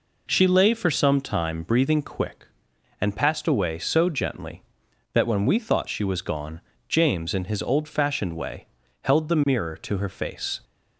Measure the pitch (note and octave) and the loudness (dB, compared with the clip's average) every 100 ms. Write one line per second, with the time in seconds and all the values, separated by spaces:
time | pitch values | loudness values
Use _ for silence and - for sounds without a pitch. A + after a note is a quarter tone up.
0 | _ _ - - F#3 F#3 G3+ A#3 E3+ - | _ _ -6 2 4 6 4 2 -2 2
1 | C#3+ C#3 - F#2+ E2 E2 E2 A#2+ C3+ D#3 | 2 2 0 -2 0 -4 0 2 4 0
2 | - - - - - _ _ _ _ _ | -2 -4 -4 -4 -20 _ _ _ _ _
3 | G#2 G2+ C#3+ D#3 - B2 F2 D#2+ - D#3+ | -2 0 -2 0 0 0 0 -4 -2 0
4 | F3 C#3+ E2 - D#2+ F#2+ _ _ _ _ | 0 -2 -4 -4 -10 -12 _ _ _ _
5 | _ A#2+ G#2+ G#2 G#2 A3 - G2 - - | _ 0 2 2 2 0 2 -2 0 -4
6 | G2 F2+ - D#2 D2+ D#2+ _ _ _ - | -2 -2 -2 -4 -4 -10 _ _ _ 2
7 | D#3+ F2 E2 G2 F2+ G#2 - C#3+ D3+ - | 2 0 -2 -4 -2 -4 0 -2 0 -2
8 | D3 - F#2 E2 C2 - - _ _ _ | -2 -2 -4 -4 -6 -8 -16 _ _ _
9 | - D3 D3+ E3 C#3+ B2+ E2 D#2+ - G2 | 0 0 2 0 2 2 -2 -6 -4 -2
10 | G2 - D#2 - - - _ _ _ | -2 -4 -8 -6 -8 -8 _ _ _